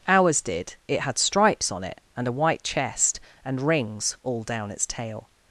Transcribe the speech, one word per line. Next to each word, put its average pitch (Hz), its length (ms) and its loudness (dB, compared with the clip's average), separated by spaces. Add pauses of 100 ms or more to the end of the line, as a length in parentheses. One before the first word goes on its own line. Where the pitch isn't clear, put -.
Ours 185 340 6
did. 87 340 -6 (120)
It - 140 0
had 135 160 -4
stripes - 540 2
on 92 120 -6
it, - 160 -10 (160)
and 123 120 -2
a 123 40 0
white 147 320 0
chest, - 560 -2 (240)
and 131 180 -2
rings 123 640 0
all 120 200 -4
down 110 280 -6
its - 140 -4
tail. 113 440 -10 (200)